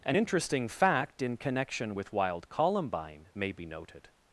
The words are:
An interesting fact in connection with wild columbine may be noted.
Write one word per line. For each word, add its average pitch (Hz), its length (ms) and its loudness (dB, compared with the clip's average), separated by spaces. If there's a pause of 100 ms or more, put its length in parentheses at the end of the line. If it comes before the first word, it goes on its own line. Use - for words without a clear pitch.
An 135 140 2
interesting 156 540 2
fact 151 540 2
in 123 140 -2
connection 127 600 -2
with 98 180 -4
wild 92 380 0
columbine 90 800 -2
may 98 200 -2
be 87 120 -10
noted. 80 460 -12 (220)